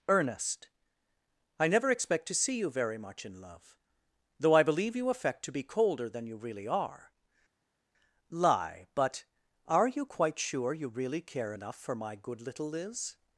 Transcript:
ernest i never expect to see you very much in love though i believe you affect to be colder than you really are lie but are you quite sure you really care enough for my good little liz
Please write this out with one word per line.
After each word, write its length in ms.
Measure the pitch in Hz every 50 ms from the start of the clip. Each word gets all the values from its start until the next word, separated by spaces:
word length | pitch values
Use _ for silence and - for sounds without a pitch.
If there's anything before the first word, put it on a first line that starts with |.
| _
ernest 600 | - 196 196 151 127 107 - - - - _ - _ _ _ _ _ _ _ _ _ _ _ _ _ _ _ _ _ _ -
i 80 | 156
never 240 | 160 185 233 254 269
expect 360 | 247 - - - 170 160 -
to 60 | - 185
see 240 | - - - 262
you 120 | 233 208 151
very 280 | 120 131 120 110 110
much 280 | 110 107 98 95 - -
in 140 | 107 92 92
love 380 | 92 90 87 85 - - - _ _ _ _ _ _ _ _ _ _ _ _ _
though 140 | 143 160 156
i 100 | 160 151
believe 320 | 156 151 160 208 233 233
you 140 | 247 247 254
affect 340 | 247 - - 123 - - -
to 60 | -
be 120 | 135 143 127
colder 460 | - - 214 226 208 160 123 120 113
than 180 | 98 120 117
you 80 | 113 113
really 320 | 107 113 120 107 101 98
are 440 | 113 156 196 165 - 139 - - - _ _ _ _ _ _ _ _ _ _ _ _ _ _ _ _ _ _ _ _ _ _ _ _
lie 560 | 165 170 180 165 131 95 85 80 - 87 92 _ _
but 300 | - 135 131 - - - _ _ _ _ _ _ _ _
are 220 | - 160 175 220 262
you 160 | 254 285 285
quite 340 | - - - 170 156 156
sure 360 | - - - - 135 123 123 151
you 140 | 160 151
really 340 | 123 110 123 131 127 139 170
care 320 | 170 - - 139 113 104
enough 240 | 107 101 101 107 123
for 200 | - - - 131
my 200 | 110 110 107 107
good 260 | 101 - 127 123 110
little 260 | 117 131 123 - 151
liz 480 | 151 156 165 175 208 240 - - - - _ _ _ _